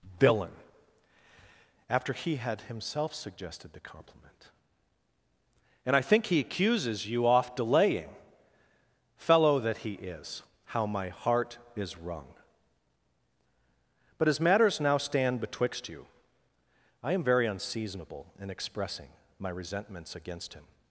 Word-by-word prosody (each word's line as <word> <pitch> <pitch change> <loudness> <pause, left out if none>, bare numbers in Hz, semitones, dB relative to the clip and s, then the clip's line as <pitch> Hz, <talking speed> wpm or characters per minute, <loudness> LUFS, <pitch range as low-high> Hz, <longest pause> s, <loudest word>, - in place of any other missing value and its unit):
Villain! - - +5 1.4
After 125 +2 0
he 140 +5 -3
had 115 -4 -5
himself 120 +7 -5
suggested - - -11
the - - -18
compliment! - - -21 1.3
And 130 +2 +3
I 140 - +7
think 215 - +4
he 175 -5 +4
accuses 170 - 0
YOU 120 +2 0
off 125 +1 +5
delaying! 120 -2 +3 1.0
Fellow, 155 -4 +6
that 115 -3 -2
he 110 - -6
is! 90 -6 -10 0.2
How 115 -2 -1
my 100 -3 -4
heart 120 +5 -1 0.2
is 100 -3 -6
wrung 85 -5 -11 1.8
But 160 - +4
as 150 -1 +2
matters 195 +5 +5
now 145 -1 +4
stand 135 -4 0
betwixt 125 +2 -3
you, - - -15 1.0
I 135 - -2
am 185 -1 +1
very 125 -1 +4
unseasonable 105 -4 -6
in 100 0 -10
expressing 95 - -6 0.3
my 95 - -6
resentments 90 0 -8
against 85 0 -10
him. - - -20
120 Hz, 120 wpm, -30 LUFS, 100-145 Hz, 1.8 s, I